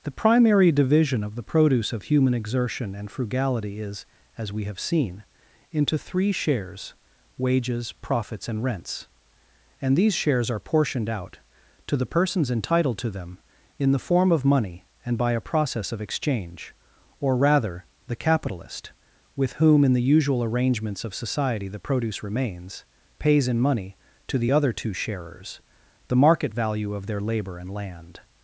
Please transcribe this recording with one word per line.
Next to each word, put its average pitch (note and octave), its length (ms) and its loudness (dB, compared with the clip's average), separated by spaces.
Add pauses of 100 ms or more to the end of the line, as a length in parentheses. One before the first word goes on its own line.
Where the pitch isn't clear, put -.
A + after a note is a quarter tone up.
The D3+ 80 -6
primary A3 600 6
division C#3 520 4
of G#2 120 -6
the A#2 80 -8
produce C#3+ 500 2
of G#2+ 100 -8
human C3+ 300 4
exertion A2+ 640 -4
and G2+ 160 -10
frugality A#2 680 -4
is, G2+ 280 -8 (280)
as G#2+ 160 -6
we G#2+ 120 -4
have G2+ 160 -6
seen, G#2+ 440 -2 (480)
into D3+ 260 0
three F#3+ 340 -2
shares, G2 640 -4 (420)
wages, B2 560 -2
profits, - 560 -6
and A2 140 -4
rents; A#2 420 -6 (720)
and C3+ 160 2
these G3+ 200 2
shares B2 340 0
are A2+ 100 -4
portioned C3+ 480 0
out, G#2 300 -8 (480)
to - 100 0
the B2 120 -2
persons F3 420 0
entitled B2+ 480 0
to A#2 140 -4
them, F#2 260 -10 (400)
in C3+ 140 2
the C3+ 100 2
form F3+ 300 2
of D3 120 2
money A#2 440 0 (180)
and A#2+ 140 -2
by A#2+ 140 0
a A2+ 140 -4
process D3 440 -2
of G#2+ 100 -6
exchange; G2 720 -4 (460)
or, C3 180 0
rather, B2 480 2 (220)
the B2 80 -4
capitalist, - 800 -2 (420)
with C3+ 180 0
whom D3+ 320 6
in C3 80 6
the B2 80 2
usual C3+ 420 4
arrangements A2+ 640 -2
of G#2+ 80 -8
society A#2 540 -4
the G2 120 -8
produce A#2 440 -4
remains, G2 640 -6 (340)
pays D3 280 4
in A#2+ 140 0
money, A2 340 0 (320)
to C3 120 -2
the A#2 120 0
other C#3+ 220 2
two G#2 220 -6
sharers, - 680 -10 (480)
the B2+ 80 0
market C#3+ 380 4
value G#2+ 400 -2
of G2 120 -6
their G#2 140 -4
labor G2+ 380 -4
and F2+ 120 -10
land. F2 520 -10 (220)